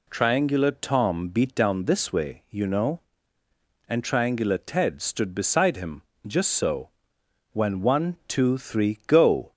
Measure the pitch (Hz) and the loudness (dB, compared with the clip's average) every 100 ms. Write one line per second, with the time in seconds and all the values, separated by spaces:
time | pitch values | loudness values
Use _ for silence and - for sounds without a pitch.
0 | _ - 117 127 143 139 143 139 - 135 | _ 0 2 4 2 2 2 0 -2 2
1 | 107 85 87 101 127 - 107 95 92 196 | 2 0 -2 0 0 2 0 2 -2 -2
2 | - 90 73 64 _ 101 101 98 120 170 | -2 -2 -4 -8 _ -6 -2 0 -2 -4
3 | _ _ _ _ _ _ _ _ _ 117 | _ _ _ _ _ _ _ _ _ -6
4 | - 127 120 120 104 95 - 180 143 71 | 0 0 0 0 0 -2 -2 -2 -2 -2
5 | - - 104 98 98 160 185 113 87 71 | -8 -4 -4 -2 0 2 2 0 -10 -10
6 | _ _ 107 110 - - 95 71 - _ | _ _ -4 -2 -2 0 -2 -2 -8 _
7 | _ _ _ _ _ 107 107 98 107 143 | _ _ _ _ _ -2 -2 0 0 0
8 | 170 170 - - 127 131 - 110 104 107 | -2 -6 -6 0 0 0 -4 0 0 -2
9 | - 156 139 71 - | 4 6 6 2 -4